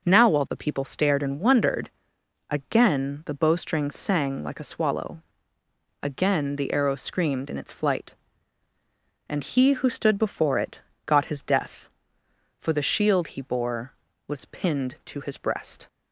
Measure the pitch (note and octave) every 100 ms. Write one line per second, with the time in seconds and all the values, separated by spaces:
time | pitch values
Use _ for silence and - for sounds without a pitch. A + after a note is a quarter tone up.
0 | - G3 A#3 D3+ C3+ C3+ - - C3+ -
1 | D3 C#3+ C#3 C#3+ G3+ C4 D3+ - - _
2 | _ _ _ _ _ D3 _ A3 A#3 C#3
3 | C3+ C#3+ - C#3+ D#3 E3+ - D#3 C#3+ -
4 | - F3+ C#3 C#3 D3 C#3 D3 - D#3 D2+
5 | - D#3+ _ _ _ _ _ _ _ _
6 | C#3+ C#3 F#3+ F3+ C#3+ C#3+ C#3+ D3 C#3+ C#3
7 | - - E3 C3 C#3 C#3 - - D3+ C3+
8 | - _ _ _ _ _ _ _ _ _
9 | _ _ - D3 - - C4 C4+ B3+ -
10 | A3 G3+ G#3+ - D#3 B2+ - - _ _
11 | - D3 C#3+ C#3+ - C3 - - - _
12 | _ _ _ _ _ _ - D3 - -
13 | G#3 F#3+ E3 - C3 B2+ A#2+ A#2 C3 _
14 | _ _ - D3 - - F3+ C#3+ C3 -
15 | - C#3+ C#3 - - - - - - _
16 | _